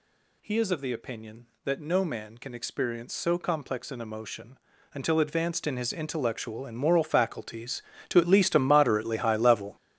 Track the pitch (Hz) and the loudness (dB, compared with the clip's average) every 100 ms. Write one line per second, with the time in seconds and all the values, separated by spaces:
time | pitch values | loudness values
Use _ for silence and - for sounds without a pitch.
0 | _ _ _ _ - 214 202 156 135 117 | _ _ _ _ -4 -2 0 0 -2 -4
1 | - 113 110 113 117 _ - 139 151 185 | -6 -12 -12 -16 -20 _ -4 -4 0 0
2 | 180 117 107 113 131 120 - - 123 117 | 0 -4 -8 -12 -12 -8 -8 -4 -2 -4
3 | 123 - 170 175 - 160 - 127 - 120 | -8 -4 -2 -2 -2 -6 -4 -8 -6 -10
4 | 113 110 110 - 120 131 _ _ _ 147 | -8 -8 -10 -12 -14 -20 _ _ _ -8
5 | 135 160 151 165 170 165 156 127 120 170 | -2 0 0 0 -2 -2 -4 -4 -4 -6
6 | 156 160 123 110 - 113 135 113 147 175 | -6 -2 -2 -2 -8 -8 -8 -2 2 2
7 | 151 131 117 - - 113 120 - - - | 4 2 2 -4 -12 -12 -8 -10 -12 -20
8 | - 180 170 202 190 151 135 147 135 107 | 2 4 6 4 6 4 6 6 6 2
9 | 113 110 117 110 120 113 101 - _ | 0 0 0 4 6 4 0 -14 _